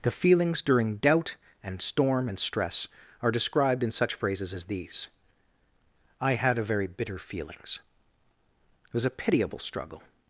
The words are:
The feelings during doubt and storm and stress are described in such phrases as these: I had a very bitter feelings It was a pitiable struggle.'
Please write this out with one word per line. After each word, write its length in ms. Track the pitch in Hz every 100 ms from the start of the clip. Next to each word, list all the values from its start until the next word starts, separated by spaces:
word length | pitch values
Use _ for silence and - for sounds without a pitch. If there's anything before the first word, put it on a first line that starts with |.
The 80 | 127
feelings 500 | - 180 175 170 165
during 360 | - 123 110 104
doubt 400 | 143 160 160 - _ _
and 200 | 98 92
storm 460 | - - 135 131 127
and 120 | 98
stress 500 | - - 87 - - - - -
are 100 | 120
described 500 | 113 - 151 135 127
in 100 | 117
such 220 | - 117
phrases 400 | - 101 95 92
as 120 | 95 87
these: 420 | 98 82 - - _ _ _ _ _ _ _ _ _ _ _
I 140 | 131
had 240 | 123 131 120
a 40 |
very 240 | 107 104 95
bitter 320 | 92 113 95
feelings 640 | - 92 73 - - - _ _ _ _ _ _ _ _ _ _ _
It 60 |
was 120 | 117 127
a 40 |
pitiable 480 | - - 156 95 -
struggle.' 460 | - - - - - _